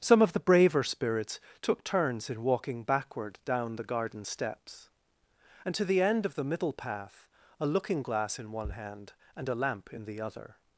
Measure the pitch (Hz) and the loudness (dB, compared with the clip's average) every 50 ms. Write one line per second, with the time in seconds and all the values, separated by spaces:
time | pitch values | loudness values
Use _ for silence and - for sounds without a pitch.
0 | - - 233 220 226 180 - 170 - - 180 175 180 175 147 143 120 - - _ | 8 8 8 8 8 4 4 0 4 6 8 8 8 8 6 2 0 0 -4 _
1 | 131 117 113 110 107 - - - - - - - - - - - _ - - 190 | -2 0 0 0 -2 -4 -10 -14 -14 -20 -20 -6 -2 -2 -2 -2 _ 0 2 2
2 | 160 131 120 110 - - 123 110 113 131 127 117 - 143 123 117 110 - 135 139 | 2 2 -2 -4 -6 -8 -8 -2 2 2 2 2 0 -6 -6 -6 0 0 0 0
3 | - _ - 127 107 104 - - _ 139 127 123 120 117 113 110 110 101 123 117 | 0 _ -10 -8 -8 -8 -10 -10 _ -2 -2 -2 -2 -4 -6 -8 -6 -4 -4 -2
4 | 113 113 - 107 101 - - - 131 110 113 _ _ - - - - _ _ _ | -2 -4 -6 -10 -10 -10 -8 -6 -6 -6 -6 _ _ -20 -20 -20 -20 _ _ _
5 | _ _ _ _ _ _ _ _ _ - - - - 185 165 - 208 175 196 185 | _ _ _ _ _ _ _ _ _ -20 -20 -10 -8 -6 -4 -2 0 2 4 4
6 | 180 202 220 226 196 180 - - 135 139 160 170 - 151 131 - - 127 104 101 | 4 4 2 2 0 -2 -4 -4 -2 -2 -2 -2 -2 -4 -4 -4 -8 -6 -6 -6
7 | 101 98 - - - _ _ _ _ _ _ _ 156 147 151 - - - 190 151 | -8 -12 -16 -20 -20 _ _ _ _ _ _ _ -4 0 0 -2 -2 0 -4 -4
8 | 123 - 117 107 107 104 - - 113 107 110 110 110 104 95 - 107 101 104 104 | -2 -2 -2 -2 -2 -2 -6 -10 -10 -8 -8 -6 -6 -6 -8 -8 -10 -10 -10 -12
9 | 104 95 - _ _ - _ - 131 131 123 113 131 139 117 98 - - - - | -14 -18 -20 _ _ -18 _ -8 -4 -4 -2 0 -2 -2 -2 -6 -10 -14 -14 -12
10 | 107 104 104 107 110 110 - 117 110 - - _ _ _ _ | -10 -10 -8 -8 -8 -8 -8 -12 -16 -18 -20 _ _ _ _